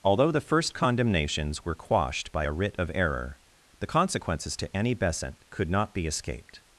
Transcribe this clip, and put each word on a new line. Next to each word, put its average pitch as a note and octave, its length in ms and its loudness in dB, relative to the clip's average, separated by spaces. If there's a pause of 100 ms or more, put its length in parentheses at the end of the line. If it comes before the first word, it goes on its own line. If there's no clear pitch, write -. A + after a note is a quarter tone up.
Although A2+ 280 6
the D3+ 100 2
first D#3+ 320 0
condemnations F2 880 0
were E2 120 -4
quashed D2+ 560 -2
by D#2 140 -2
a D2 100 0
writ F#2+ 260 -2
of E2+ 160 -2
error, C#2 440 0 (420)
the G2+ 60 -4
consequences F#2 720 0
to - 200 -6
Annie A2+ 180 0
Besant E2 440 -2 (140)
could E2+ 200 -2
not G#2 240 0
be F2 100 -2
escaped. - 560 -8 (180)